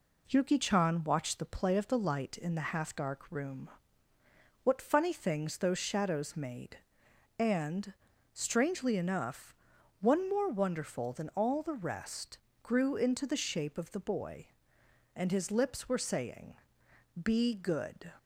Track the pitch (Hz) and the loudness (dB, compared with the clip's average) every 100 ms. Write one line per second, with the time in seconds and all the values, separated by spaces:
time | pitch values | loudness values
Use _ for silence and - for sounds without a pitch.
0 | _ _ - 269 262 285 - 190 165 170 | _ _ 2 2 4 2 6 6 6 4
1 | 156 156 - - 156 - 185 190 208 254 | 2 2 0 -6 -6 -2 2 2 2 0
2 | 190 139 131 - 175 165 143 165 156 - | 2 0 -4 -6 -4 -2 -2 -4 -4 -4
3 | 139 139 - 151 139 131 139 - _ _ | -4 -6 -8 -6 -6 -8 -14 -18 _ _
4 | _ _ _ _ _ _ - 262 - 294 | _ _ _ _ _ _ 2 2 4 4
5 | 349 330 190 151 151 - 185 180 - 202 | 4 0 -2 -2 -4 0 0 0 0 0
6 | 202 151 147 160 131 123 131 - _ _ | 0 -2 -4 -6 -8 -10 -14 -18 _ _
7 | _ _ _ - 226 185 151 180 202 - | _ _ _ -2 0 2 0 -4 -6 -14
8 | _ _ _ - - 233 294 370 254 208 | _ _ _ -8 0 2 2 2 0 0
9 | 175 190 120 - - - _ - _ _ | 0 -2 -4 -8 -18 -20 _ -20 _ _
10 | 208 320 381 403 403 196 190 160 147 - | 4 4 4 0 0 0 0 0 -6 -6
11 | 123 135 151 - 226 285 311 277 165 98 | -6 -6 -6 0 0 0 -4 -4 -4 -4
12 | - - - - _ _ - 247 269 285 | -8 -12 -12 -16 _ _ 0 2 4 2
13 | 247 254 269 294 - 175 147 - 165 202 | 0 0 -2 -2 -2 -2 -2 -4 -6 -6
14 | 202 175 82 76 - _ _ _ _ _ | -2 -2 -4 -10 -16 _ _ _ _ _
15 | _ - 180 190 - 208 269 - - 254 | _ -4 0 0 0 0 0 -4 -4 -2
16 | - 170 120 - - - _ _ _ - | 0 -2 -4 -10 -16 -20 _ _ _ -20
17 | _ 175 190 226 240 208 180 151 - - | _ -4 0 2 2 0 0 0 -2 -10
18 | 170 - | -18 -18